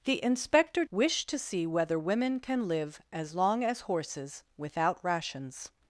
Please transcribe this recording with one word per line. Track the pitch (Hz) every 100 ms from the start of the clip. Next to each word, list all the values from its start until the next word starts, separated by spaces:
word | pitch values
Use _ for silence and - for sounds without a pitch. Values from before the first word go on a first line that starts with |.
The | - 269
Inspector | 240 247 - 302 320 - 320
Wish | 185 302 - -
to | 285
see | - 185 165
whether | 165 165 165
women | 160 220 254 262
can | 262 254 202
live | 160 151 151 _
as | 165 156 170
long | 190 233
as | 233 240
horses | - 175 139 - 139 - _ -
without | 147 - 165 170
rations. | 180 170 - 135 135 - - _